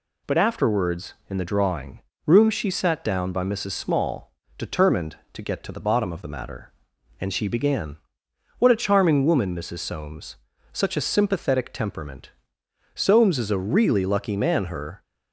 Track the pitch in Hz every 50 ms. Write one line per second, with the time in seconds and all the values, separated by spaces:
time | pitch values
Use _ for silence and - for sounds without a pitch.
0 | _ _ _ _ _ - 139 156 196 226 226 - 143 117 104 101 92 87 87 87
1 | - - - _ _ _ 98 95 90 82 104 101 101 95 87 71 67 67 - -
2 | _ _ _ _ _ - 160 208 220 220 - - - 196 - - - 175 160 -
3 | - 110 95 92 90 92 90 92 92 95 101 - - 98 - - - - - 135
4 | 90 67 53 - - _ _ _ _ _ _ - 117 - - - 185 190 131 92
5 | 82 78 - - _ _ - - 104 - 95 - - - 85 82 92 107 110 120
6 | 113 95 82 - - 76 73 67 57 - 64 58 - - _ _ _ _ _ _
7 | _ _ - _ 101 98 - - 107 98 110 117 139 143 143 110 80 76 71 -
8 | _ _ _ _ _ _ _ _ _ _ _ - 240 247 233 226 - - 202 196
9 | 190 170 151 139 135 156 170 135 101 92 87 87 82 - 107 - - - 87 78
10 | 76 73 82 78 - - - _ _ _ _ _ _ _ - - - 180 - 156
11 | - - - 208 208 196 202 - - - 135 131 - - - - 117 104 - -
12 | 76 73 67 65 - - _ _ _ _ _ _ _ _ _ _ _ _ _ -
13 | - - 202 233 233 202 156 131 117 98 104 95 92 101 135 208 233 175 117 101
14 | 92 95 101 98 - - 101 98 120 165 170 123 95 80 85 71 73 78 92 -
15 | _ _ _ _ _ _